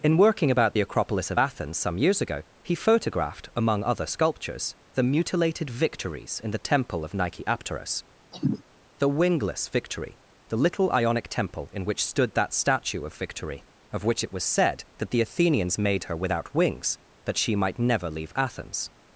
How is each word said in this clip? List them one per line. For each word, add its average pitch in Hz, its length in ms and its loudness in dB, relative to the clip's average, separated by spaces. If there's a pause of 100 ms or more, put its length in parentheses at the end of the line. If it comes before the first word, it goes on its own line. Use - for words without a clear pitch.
In 160 140 6
working 196 320 6
about 117 240 4
the 104 100 2
Acropolis 98 480 0
of 98 120 2
Athens, 117 400 -2
some 85 180 -2
years 165 240 2
ago, 73 220 -4 (200)
he 180 120 -2
photographed 92 800 0
among 110 260 2
other 110 220 0
sculptures - 720 -2 (160)
the 131 100 2
mutilated 160 680 0
Victories 92 760 -4
in 110 60 -2
the 107 140 -4
Temple 123 380 0
of 78 120 -6
Nike 92 320 0
Apteros, - 560 -4 (960)
the 143 100 2
'Wingless 143 600 0
Victory,' - 500 -4 (300)
the 113 80 -2
little 175 340 2
Ionic 117 380 2
temple 87 440 -4
in 95 120 -4
which 98 200 -2
stood 123 300 0
that 107 180 0
statue 123 520 -2
of 76 100 -8
Victory 78 500 -8 (280)
of 98 100 -4
which 113 220 0
it - 80 -8
was 92 100 -4
said 110 400 0 (160)
that - 140 -4
'the 120 80 2
Athenians 113 580 2
made 101 260 2
her 82 120 -4
without 87 400 -2
wings 143 420 0 (260)
that - 140 -2
she - 160 0
might 98 240 0
never 117 320 2
leave 80 240 -8
Athens.' - 560 -6 (260)